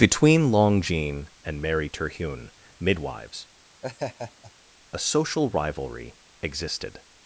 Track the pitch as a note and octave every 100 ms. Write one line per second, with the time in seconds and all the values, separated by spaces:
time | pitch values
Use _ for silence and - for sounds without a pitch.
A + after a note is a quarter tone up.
0 | A#2+ - D3+ D#3+ D3 G#2+ G#2 G2+ F2+ E2
1 | D2 C#2+ D2 - - D2 D#2 D#2+ D2+ -
2 | D#2 - D#2+ C2 A#1+ - - - F2 F#3
3 | C#3 A2+ A2 - - _ _ _ C3 B2
4 | C3+ - A#2 _ - _ _ _ _ E2
5 | - D3+ D#3 D#3+ C#3 F#2+ D2+ D2+ C2+ A#1
6 | A#1 - - - E2 C#2 D#2+ - - -
7 | - _